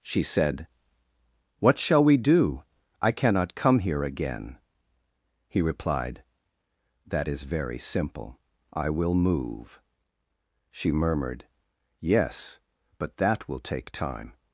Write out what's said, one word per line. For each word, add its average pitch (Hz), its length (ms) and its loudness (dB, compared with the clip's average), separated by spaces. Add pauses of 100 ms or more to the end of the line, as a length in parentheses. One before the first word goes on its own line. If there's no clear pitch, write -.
She - 220 -2
said: 76 440 0 (920)
"What 127 200 4
shall 151 240 4
we 147 140 6
do? 113 460 2 (380)
I 113 100 4
cannot 98 440 0
come 131 240 4
here 80 240 -2
again." 65 540 -6 (880)
He - 140 0
replied: 71 640 -2 (840)
"That 76 220 -2
is 71 160 -4
very 67 340 -4
simple. 64 640 -6 (340)
I 76 160 -2
will 85 240 0
move." 69 680 0 (920)
She - 200 -2
murmured: 73 540 0 (540)
"Yes, 87 600 -2 (380)
but - 200 -8
that 101 300 0
will 67 120 -6
take - 320 -8
time." 60 420 -8 (200)